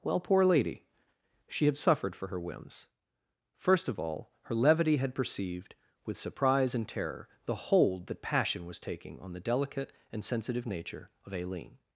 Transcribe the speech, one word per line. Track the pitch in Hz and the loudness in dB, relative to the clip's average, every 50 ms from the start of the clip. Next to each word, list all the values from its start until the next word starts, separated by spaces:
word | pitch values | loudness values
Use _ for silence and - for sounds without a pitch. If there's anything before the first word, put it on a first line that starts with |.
| _ | _
Well, | 156 170 185 | 0 0 0
poor | - - 196 190 190 | 2 4 4 6 6
lady, | 185 180 147 101 87 65 - _ _ _ _ _ _ _ _ _ _ _ _ _ | 6 6 4 4 2 -4 -8 _ _ _ _ _ _ _ _ _ _ _ _ _
she | _ - - 156 | _ -2 2 2
had | 147 143 | 2 2
suffered | - - 185 151 - - 95 85 | 4 4 4 4 4 2 -6 -4
for | - 95 92 | -6 -8 -6
her | 95 90 | -6 -6
whims. | 85 85 65 - - - - - - _ _ _ _ _ _ _ _ _ _ _ _ _ _ | -6 -6 -8 -10 -12 -16 -18 -20 -20 _ _ _ _ _ _ _ _ _ _ _ _ _ _
First | _ - 185 190 180 - | _ 2 4 4 4 2
of | - 107 - | -4 -4 -4
all, | 82 80 78 - 107 _ _ _ _ | -4 -4 -4 -6 -10 _ _ _ _
her | - 123 | -4 -2
levity | 113 120 147 160 160 165 156 156 | 4 6 6 6 6 4 2 2
had | 131 131 131 127 | 2 0 -2 -2
perceived, | - 123 - - - 98 90 90 90 92 - - _ _ _ _ _ _ | -2 -4 -4 -4 -4 -4 -4 -6 -8 -10 -14 -20 _ _ _ _ _ _
with | - 101 | -8 -6
surprise | - - 92 - - 135 131 131 139 131 127 127 | -6 -6 -8 -2 0 2 2 4 4 2 2 0
and | 120 110 - | -2 -4 -4
terror, | - 113 90 78 67 71 - _ _ _ _ | -4 -4 -4 -4 -6 -8 -12 _ _ _ _
the | - 113 - - - | -6 -6 -6 0 4
hold | 196 190 147 101 92 92 92 | 6 6 6 6 4 -2 -6
that | - 107 - - | -8 -10 -8 -6
passion | - 151 135 113 - - 90 87 | -2 0 0 0 0 -4 -6 -8
was | 87 87 - | -10 -10 -10
taking | - 101 90 82 - - 80 65 | -8 -8 -8 -8 -8 -14 -14 -12
on | 71 95 87 | -10 -10 -10
the | 87 | -6
delicate | 95 117 120 135 139 135 - 135 135 - _ _ _ _ | -2 0 0 0 0 -2 -4 -8 -8 -8 _ _ _ _
and | - 107 104 | -10 -8 -4
sensitive | - 123 117 107 - 117 120 120 | -4 -4 -4 -4 -4 -4 -4 -4
nature | 120 98 85 82 - - 80 - - _ _ _ | -4 -6 -6 -6 -8 -12 -12 -14 -16 _ _ _
of | 95 95 | -8 -6
Aileen. | 90 90 90 92 85 62 - 120 _ _ _ _ | -6 -4 -4 -6 -8 -8 -12 -20 _ _ _ _